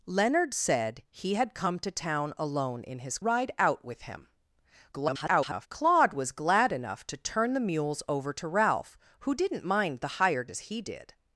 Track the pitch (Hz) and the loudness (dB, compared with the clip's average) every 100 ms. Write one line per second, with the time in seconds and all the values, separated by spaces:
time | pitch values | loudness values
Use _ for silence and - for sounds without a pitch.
0 | - 185 220 320 339 - - 131 110 113 | -2 2 4 2 2 0 2 2 0 -6
1 | _ - 185 202 247 - 180 175 202 - | _ -8 -2 0 -2 0 -2 -2 -6 -6
2 | 175 151 147 - 151 143 131 120 - 127 | -2 -2 -2 -4 -2 0 -2 -4 -8 -10
3 | 135 - 214 240 262 - 185 - 120 117 | -8 -4 0 0 -2 2 2 2 -6 -12
4 | - - - _ _ _ _ - - 139 | -12 -14 -16 _ _ _ _ -20 -14 -2
5 | 147 - 147 175 131 92 - - 311 349 | -2 -2 2 2 2 -4 -10 0 4 6
6 | 262 139 131 - 156 202 247 143 117 101 | 4 2 -4 -2 2 4 4 0 -4 -8
7 | - - - 220 233 262 220 160 147 147 | -8 -8 -4 0 2 0 0 0 0 -2
8 | - 143 139 143 165 190 214 127 - - | -2 -2 -2 -6 -2 2 4 2 -2 -20
9 | _ _ - 262 381 302 175 202 190 127 | _ _ -2 0 0 -2 0 0 0 -2
10 | 143 - 185 135 123 - - 226 196 87 | -6 2 2 2 -4 -10 -8 -8 -8 -10
11 | - _ _ | -14 _ _